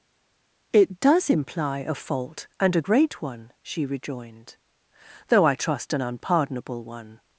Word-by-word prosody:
"It 195 -4 +4
does 300 +3 +5
imply 145 - -1
a 155 +3 -4
fault 135 +2 -7
and 190 -2 +3
a 160 - -2
great 255 - +2
one," 120 -5 -9
she 150 -4 -4
rejoined; 125 -4 -9 0.7
"though - - +7
I - - +4
trust - - -3
an 140 - 0
unpardonable 125 -2 -2
one. 115 -1 -14
140 Hz, 140 wpm, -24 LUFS, 120-175 Hz, 0.7 s, though